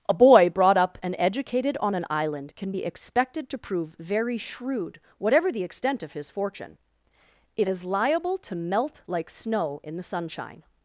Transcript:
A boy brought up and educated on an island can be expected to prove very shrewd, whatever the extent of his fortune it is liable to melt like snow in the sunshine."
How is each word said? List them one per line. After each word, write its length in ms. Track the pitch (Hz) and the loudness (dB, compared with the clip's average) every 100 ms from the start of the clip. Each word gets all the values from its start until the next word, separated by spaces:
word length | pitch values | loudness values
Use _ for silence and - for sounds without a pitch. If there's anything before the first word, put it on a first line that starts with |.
| - | 0
A 40 | |
boy 360 | 175 254 233 175 | 8 10 10 8
brought 280 | 190 185 190 | 6 4 6
up 200 | 180 - | 2 -2
and 120 | 180 - | -8 0
educated 580 | 180 226 262 247 269 - | 0 0 -4 -2 -2 -2
on 140 | 208 | -2
an 100 | 190 - | -2 -4
island 460 | 156 156 147 143 - | -2 -2 -4 -10 -10
can 160 | 196 | -8
be 140 | 190 | -6
expected 680 | 170 - - 240 - 311 269 | -6 -6 -2 -2 -2 -6 -8
to 80 | 262 | -10
prove 380 | - 185 160 - | -4 -4 -4 -10
very 400 | 165 208 233 233 | -4 -2 -2 -6
shrewd, 640 | - - 247 262 170 - _ _ | -8 -10 -6 -4 -6 -10 _ _
whatever 340 | 202 285 359 | 2 4 2
the 120 | 220 | -4
extent 400 | 180 - 262 277 | -6 -4 -4 -4
of 80 | 151 | -8
his 180 | 147 147 | -10 -10
fortune 480 | - 196 - - - _ _ _ _ _ _ _ - | -6 -6 -6 -18 -18 _ _ _ _ _ _ _ -2
it 120 | 190 | -2
is 160 | 185 180 | -2 -4
liable 500 | 196 240 330 349 381 | -2 0 0 -2 -6
to 180 | - | -6
melt 480 | 175 170 196 294 - - | -6 -2 -2 -2 -8 -8
like 220 | 175 165 | -6 -6
snow 500 | - 220 220 156 143 | -8 -4 -2 -4 -6
in 140 | 151 170 | -10 -10
the 80 | |
sunshine." 600 | 180 180 165 - 117 - _ _ | -8 -8 -8 -10 -12 -16 _ _